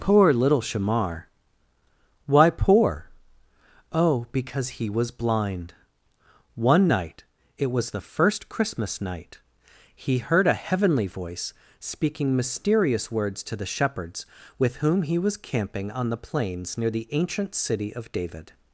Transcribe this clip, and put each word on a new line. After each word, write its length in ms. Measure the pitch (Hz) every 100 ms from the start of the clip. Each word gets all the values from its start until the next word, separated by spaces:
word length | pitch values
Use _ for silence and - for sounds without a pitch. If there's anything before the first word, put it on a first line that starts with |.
Poor 320 | - 208 185
little 280 | 120 135 143
Shamar! 640 | - 107 98 113 92 82 - _ _ _ _ _ _ _ _ _
Why 240 | - 143 165
poor? 600 | - - 208 156 76 - - - _ _ _ _ _ _
Oh, 320 | 160 170 131 120
because 480 | 131 127 135 127 -
he 100 | 113
was 220 | 107 117
blind. 640 | - 117 110 101 92 87 - _ _ _ _ _ _ _
One 340 | - 117 165 185
night, 380 | 104 82 - _ _ _ -
it 120 | 135
was 200 | 123 110
the 100 | 101
first 480 | - - 165 - -
Christmas 540 | - 214 - 104 -
night, 380 | 92 87 - - _ _ _ - _
he 260 | _ - 127
heard 280 | - 170 190
a 160 | 104
heavenly 420 | - 185 196 143 95
voice 460 | 95 87 87 - _ _ _
speaking 540 | - - 151 - 139
mysterious 800 | 131 123 - 202 220 165 110 -
words 320 | 110 104 95
to 140 | - 104
the 80 | 101
shepherds 600 | - 139 - 85 - - - - _
with 200 | 127 -
whom 240 | 151 185
he 160 | 151 170
was 180 | 196 202
camping 560 | - 120 98 101 101
on 160 | 117 120
the 80 | 113
plains 640 | - 151 123 90 90 -
near 120 | 113
the 200 | 113 113
ancient 420 | 147 175 - 202
city 400 | - - 107 104
of 160 | - 113
David. 400 | - 87 82 80 _ _